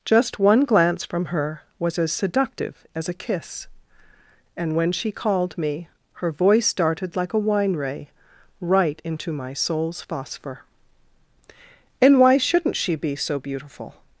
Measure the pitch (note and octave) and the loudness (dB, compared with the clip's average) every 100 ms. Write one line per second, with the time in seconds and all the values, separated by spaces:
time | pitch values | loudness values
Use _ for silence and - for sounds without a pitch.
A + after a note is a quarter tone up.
0 | - A3 A#3+ - G3+ A3+ C#4 G3+ E3+ E3+ | 4 2 2 2 4 4 4 4 4 0
1 | - E3+ E3+ E3+ D3 D#3 _ _ E3+ F3 | -6 -4 -2 -2 -4 -6 _ _ -4 0
2 | E3 - F#3+ B3+ C4 - G#2 - _ D#3+ | -2 -2 -2 0 -2 -4 -8 -8 _ -8
3 | E3 F3 - F3+ - - - - _ _ | -8 -8 -4 -6 -6 -16 -16 -20 _ _
4 | - _ _ _ _ - E3 D#3 E3 F3+ | -20 _ _ _ _ -6 -2 0 0 -2
5 | A3 - A3 F#3+ F3+ - D3+ D3 E3+ _ | -6 -4 -2 0 -2 -2 -4 -4 -10 _
6 | _ - E3+ D3+ F#3 A3 G#3+ - D#3+ D#3+ | _ -6 -4 2 4 4 2 0 0 0
7 | F#3 F#3 F3+ A3 G#3 G#3 G3+ E3 C3+ D3 | -4 -4 -2 0 0 2 0 0 -4 -6
8 | C#3+ _ _ _ _ _ E3+ F#3+ E3+ D3+ | -12 _ _ _ _ _ 0 2 2 -2
9 | D#3+ D#3+ - D3+ B2+ C3+ - D#3 D#3+ E3+ | -6 -6 -6 -6 -8 -6 -4 -2 -4 -6
10 | - D3+ C3 - C#3+ B2+ _ _ _ _ | -8 -8 -8 -12 -12 -12 _ _ _ _
11 | _ _ _ _ - - - - _ _ | _ _ _ _ -20 -20 -20 -20 _ _
12 | C4+ C#4 B3+ C4 - F4 D#4+ - - D#3 | 6 8 6 4 2 0 0 -4 -4 -2
13 | D#3 C#3 - C#3+ C#3 C3+ C#3 - A#2+ - | -2 -4 -4 -4 -4 -8 -10 -14 -14 -14
14 | _ _ | _ _